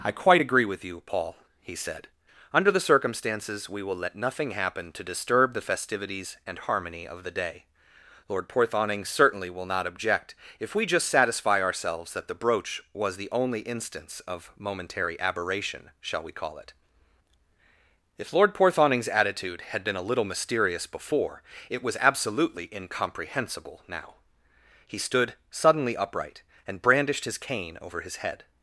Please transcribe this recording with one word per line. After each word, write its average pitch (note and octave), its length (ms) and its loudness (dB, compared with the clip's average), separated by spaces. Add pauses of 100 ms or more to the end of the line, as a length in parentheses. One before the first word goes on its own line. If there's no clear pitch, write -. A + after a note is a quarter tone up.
"I G#2 80 0
quite F3+ 300 8
agree B2+ 260 4
with G2 200 -4
you, F2 160 -10
Paul," E2+ 340 -4 (260)
he - 140 -12
said. D#2 320 -8 (460)
"Under F#3+ 180 6
the F3+ 160 0
circumstances A2 800 0
we G2+ 140 -6
will F#2+ 140 -4
let F2 180 -6
nothing B2 380 -4
happen F#2 400 -4
to - 100 -12
disturb A#2+ 520 2
the G#2 60 -2
festivities G2 760 -6 (100)
and F#2 120 -10
harmony E2+ 480 -4
of F2+ 180 -14
the F2+ 80 -6
day. F2+ 320 -4 (640)
Lord F#2+ 200 -2
Porthoning G#2 560 2
certainly G2 460 2
will F2+ 160 -10
not F#2 200 0
object F#2 500 -2 (240)
if - 140 -6
we G#3+ 120 0
just E3 220 2
satisfy A#2 520 4
ourselves F2 520 -2
that - 160 -8
the F2 60 -6
brooch A2+ 460 0 (120)
was G2 240 -2
the G2 160 -10
only B2 280 0
instance A2 600 -10
of F2+ 360 -10
momentary F#2 600 -4
aberration; F#2 720 -4 (100)
shall D#2+ 220 -6
we D#2+ 80 -10
call D#2 280 -8
it?" - 160 -20 (1400)
If - 160 -10
Lord F#3+ 220 6
Porthoning's D3 540 6
attitude G2 540 0 (100)
had G#2 100 -4
been G2+ 140 -2
a F2+ 60 -4
little A2+ 220 2
mysterious F#2+ 640 0
before E2 560 -2 (260)
it B2 140 -4
was A#2+ 140 -2
absolutely A#2 760 0
incomprehensible F#2 1160 -6
now. - 260 -10 (720)
He G#2+ 120 -8
stood A#2+ 360 2 (160)
suddenly D3+ 460 4
upright E2+ 460 -6 (260)
and G2 140 -8
brandished C#3 420 4
his A2+ 140 -6
cane F2 420 -6
over F2 220 -8
his - 140 -10
head. - 280 -6 (180)